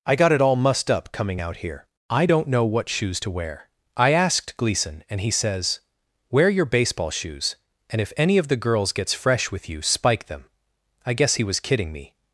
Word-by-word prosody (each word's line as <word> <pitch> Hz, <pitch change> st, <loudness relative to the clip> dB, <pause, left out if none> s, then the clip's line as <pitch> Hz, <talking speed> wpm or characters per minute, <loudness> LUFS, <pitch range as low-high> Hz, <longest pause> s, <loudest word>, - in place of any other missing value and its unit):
I 135 Hz, -, +3 dB
got 170 Hz, +2 st, +5 dB
it 150 Hz, -3 st, +4 dB
all 135 Hz, -1 st, +5 dB
mussed 130 Hz, 0 st, +1 dB
up -, -, -1 dB
coming 95 Hz, -2 st, -5 dB
out 85 Hz, -1 st, -7 dB
here. -, -, -10 dB, 0.2 s
I 170 Hz, +5 st, +3 dB
don't 160 Hz, -4 st, +3 dB
know 125 Hz, -3 st, +2 dB
what 115 Hz, +1 st, -1 dB
shoes 95 Hz, -4 st, -2 dB
to 110 Hz, -4 st, -5 dB
wear. 85 Hz, -4 st, -9 dB, 0.3 s
I 125 Hz, +3 st, +5 dB
asked 175 Hz, +1 st, +2 dB
Gleason 95 Hz, -9 st, -2 dB
and 100 Hz, -2 st, -6 dB
he 115 Hz, +2 st, -2 dB
says 95 Hz, -5 st, 0 dB, 0.5 s
Wear 175 Hz, -, +5 dB
your 190 Hz, -4 st, +2 dB
baseball 120 Hz, -2 st, 0 dB
shoes 70 Hz, -3 st, -4 dB, 0.3 s
and 110 Hz, -, -2 dB
if 100 Hz, -, -5 dB
any 175 Hz, +7 st, +4 dB
of 175 Hz, -7 st, +2 dB
the 140 Hz, -, +2 dB
girls 110 Hz, -4 st, 0 dB
gets 100 Hz, -, -1 dB
fresh 130 Hz, -4 st, 0 dB
with 95 Hz, -5 st, -10 dB
you 80 Hz, -2 st, -10 dB
spike -, -, +2 dB
them. -, -, -13 dB, 0.6 s
I 125 Hz, -, 0 dB
guess 140 Hz, +2 st, +3 dB
he 120 Hz, -, 0 dB
was 95 Hz, -4 st, -1 dB
kidding 105 Hz, -, -2 dB
me. 70 Hz, -2 st, -15 dB
115 Hz, 215 wpm, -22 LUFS, 95-140 Hz, 0.6 s, got